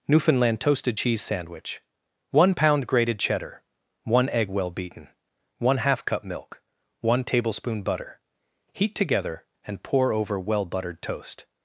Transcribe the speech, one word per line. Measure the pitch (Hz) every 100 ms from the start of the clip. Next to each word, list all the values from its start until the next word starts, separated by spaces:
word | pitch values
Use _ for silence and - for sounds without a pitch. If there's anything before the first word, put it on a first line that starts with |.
| -
Newfoundland | 156 - 131 120 113
Toasted | 147 143 -
Cheese | 107 123 113
Sandwich | - 95 85 82 - - _ _ _ _ _
one | 135 185
pound | 180 151 147 120
grated | 127 117 107
Cheddar | - 101 80 - _ _ _ _
one | - 120 127
egg, | 117 101
well | 98 90
beaten | 87 90 - 76 _ _ _ _ _
one | 120 131
half | 135 131
cup | - 107
milk | 95 82 - - _ _ _ _
one | 113 123
tablespoon | 123 123 113 - - 110
butter | 98 92 - - _ _ _ _ _
Heat | - 208
together | - 170 110 87 80 _ _ -
and | 101
pour | - 135 131
over | 110 101 98
well | 90 107 92
buttered | 95 90 82
toast. | - 80 - - - _